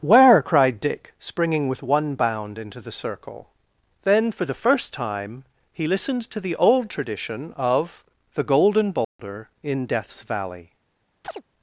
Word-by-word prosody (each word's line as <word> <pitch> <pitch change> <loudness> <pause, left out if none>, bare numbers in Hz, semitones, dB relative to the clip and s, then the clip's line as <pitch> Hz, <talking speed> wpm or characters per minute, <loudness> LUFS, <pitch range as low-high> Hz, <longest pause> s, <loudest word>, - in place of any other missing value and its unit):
"Where?" 235 - +9
cried 130 - +3
Dick, 145 - -4
springing 160 -4 -1
with 130 +1 -4
one 145 +2 0
bound 110 -4 -2
into 105 -3 -11
the - - -12
circle. - - -8 0.5
Then 220 +4 +3
for - - -4
the - - -7
first 260 +2 +2
time 110 0 -6 0.3
he 160 - -4
listened 195 - -1
to 215 - -5
the 185 -4 -4
old 250 -2 +4
tradition 120 - -6
of 130 +6 -1 0.3
the 145 - -1
Golden 200 +8 +3
Boulder 110 - -6
in 135 -3 -4
Death's 115 -4 -4
Valley. 90 -4 -7
145 Hz, 145 wpm, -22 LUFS, -, 0.5 s, Where